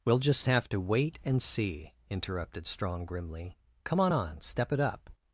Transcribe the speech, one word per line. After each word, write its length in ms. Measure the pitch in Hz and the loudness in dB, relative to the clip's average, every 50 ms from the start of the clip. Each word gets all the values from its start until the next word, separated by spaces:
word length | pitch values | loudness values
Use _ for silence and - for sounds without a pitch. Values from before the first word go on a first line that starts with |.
| _ | _
"We'll 160 | 117 117 127 | 4 2 4
just 280 | 131 147 139 - - | 4 4 4 4 4
have 200 | 131 127 123 - - | 4 2 2 2 0
to 100 | - 98 | -2 -2
wait 400 | 90 92 107 123 143 160 - - - | 0 2 2 2 2 0 -4 -6 -2
and 200 | 139 131 127 - | 0 2 2 2
see," 500 | - - - 110 98 80 76 - - _ _ _ _ | 2 2 2 0 -2 -2 -8 -12 -16 _ _ _ _
interrupted 560 | 101 92 - - 92 90 82 - - 85 78 | -4 -4 -4 -2 -4 -4 -4 -6 -8 -10 -6
Strong 400 | - - - 104 92 87 87 87 | -6 -4 -2 -2 -4 -2 -4 -6
grimly. 500 | 82 87 90 87 82 80 80 87 90 - _ _ _ _ _ _ | -6 -6 -6 -6 -6 -8 -8 -10 -12 -12 _ _ _ _ _ _
"Come 160 | - 165 185 | 0 2 2
on 140 | 190 185 | 4 4
on, 280 | 170 131 90 78 78 - | 2 2 0 -2 -6 -8
step 320 | - - - - 120 - | -8 -4 -2 -2 0 0
it 80 | 143 135 | 2 0
up!" 300 | 143 120 - - _ - - _ _ _ | 0 0 -2 -6 _ -20 -20 _ _ _